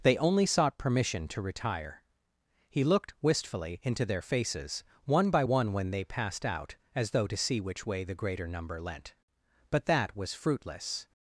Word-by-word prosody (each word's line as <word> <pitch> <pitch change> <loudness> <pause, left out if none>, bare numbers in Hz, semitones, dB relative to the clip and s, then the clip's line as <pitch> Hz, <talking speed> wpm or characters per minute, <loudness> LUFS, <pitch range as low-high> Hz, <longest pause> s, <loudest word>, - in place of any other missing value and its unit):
They 130 -2 +8
only 190 +6 +5
sought 140 -6 +4
permission 125 - +1
to 110 - -5
retire. 95 -1 -5 0.7
He 140 - +1
looked, 190 +8 +3
wistfully, 85 - 0
into 120 -4 0
their - - -2
faces, - - -2 0.2
one 160 +8 +5
by 165 -6 +5
one 130 -5 +3
when 95 -2 -2
they 100 -1 -2
passed - - -4
out, - - -4 0.2
as 115 -5 0
though 105 - +2
to 105 - -5
see 120 +4 +2
which 95 -2 -6
way 95 -4 -2
the 95 +1 -7
greater 90 -2 -4
number 85 -1 -7
leant; 85 -4 -10 0.6
but - - +1
that - - +3
was - - -4
fruitless. - - -3
105 Hz, 175 wpm, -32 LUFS, 95-135 Hz, 0.7 s, They